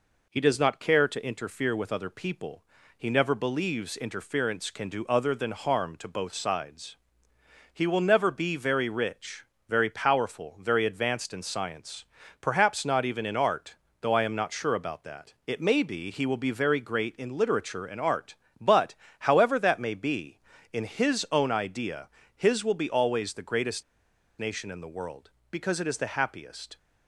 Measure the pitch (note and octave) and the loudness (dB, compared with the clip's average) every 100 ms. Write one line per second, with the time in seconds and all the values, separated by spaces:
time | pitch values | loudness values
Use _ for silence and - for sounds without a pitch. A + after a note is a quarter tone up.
0 | _ _ _ C#3 C#3+ B2 C#3 - - D#3 | _ _ _ 4 4 6 2 2 4 4
1 | C#3+ A#2+ C3 A2+ G#2+ - C3 A2 G2 G2+ | 4 0 -6 -6 -8 -2 0 0 -2 -4
2 | F#2 - F#3 F3 E2 C#2+ _ _ - _ | -4 -6 -6 -6 -10 -12 _ _ -20 _
3 | A#2 C3 C3+ B2+ B2 C3+ F#3+ B2+ F#2 - | 2 2 4 2 0 -2 -2 -4 -6 -8
4 | A#2 G2+ - C#3+ A#2+ G2+ - - G2+ G2+ | -6 -8 -4 -2 0 -2 -8 -8 -6 -6
5 | A2 B2 C#3 C3 A#2+ G2+ C#3+ B2+ F2 D#2 | 0 2 2 -2 -4 -4 0 0 0 -8
6 | F#2 G2 F#2 - G#2+ F#2 D2 D#2 - - | -10 -6 -6 -4 -2 -2 -4 -14 -18 -18
7 | _ _ _ _ _ - - - E3+ F3+ | _ _ _ _ _ -20 -20 -2 0 2
8 | F3+ G#3+ F#3+ C#3+ F3 D#3 C3 C3+ A#2+ A2 | 6 6 4 0 -4 -2 0 2 0 0
9 | G#2+ - - - - _ - A2+ A2+ - | -2 -2 -16 -16 -18 _ 0 2 2 2
10 | C#3 C#3 A2+ - D#2 - G2 A#2 G#2+ F#2+ | 2 4 2 -6 -14 -6 0 2 2 0
11 | A#2+ B2 - F#2+ - G#2 F#2 D#2 - - | -2 -2 -6 -8 -6 -6 -6 -8 -14 -16
12 | - _ - - C3+ C3+ G#3 - C#3+ C3 | -18 _ -20 -4 -2 4 2 2 0 0
13 | B2 A2+ G#2+ A2 C3+ E2 - - _ _ | 0 -4 -4 0 0 0 -8 -20 _ _
14 | A#2 A2+ A2 G#2+ G#2+ - D#3 G#2+ F2 D2+ | 2 2 2 -2 -4 -2 -2 0 -2 -10
15 | E2 C#2+ - _ - A#2+ E3+ C#4+ F#3 F2 | -12 -16 -18 _ -8 -2 2 2 0 -6
16 | F#2 A2+ C3 C3 C3 A2+ C#3+ C#3+ A#2 A2+ | -8 -4 -2 0 -2 0 0 0 0 -2
17 | A2 - B2+ C#3 A#3 B2+ - F#2 F#2 G#2+ | -2 -6 -10 -2 0 0 -2 -10 -10 -4
18 | D#3 G#2 - - _ _ B2 G3+ G2+ - | -2 -2 -6 -20 _ _ 4 4 4 -8
19 | - _ - D3 A#3 C4 F#3+ C3+ A#2+ G#2 | -20 _ 6 6 6 4 2 2 -2 -2
20 | C#3+ B2 D2 _ _ - _ A#2 A2 - | -2 -4 -6 _ _ -20 _ -6 -4 0
21 | C4+ B3 - D#3 C#3 A2 G2+ G2+ G#2+ D2+ | 2 2 2 2 4 0 -2 -4 -4 -6
22 | C2+ _ _ _ G3 A#3 A3 F#3 D3+ B2 | -10 _ _ _ 2 4 0 0 0 2
23 | B2 A#2+ G2+ - F2+ A#2 B2 A2+ _ _ | 4 2 -2 -8 -2 -2 0 -6 _ _
24 | _ _ _ - A2 G#2 G2+ F2+ E2 F2 | _ _ _ -6 -6 -6 -10 -10 -10 -8
25 | F2 C2+ - _ _ E3+ F#3+ E3+ D#3+ C#3 | -8 -10 -18 _ _ -6 -2 -2 -2 -4
26 | A#2+ - C3 - C2+ - - - _ _ | -4 -2 -2 -4 -16 -16 -16 -18 _ _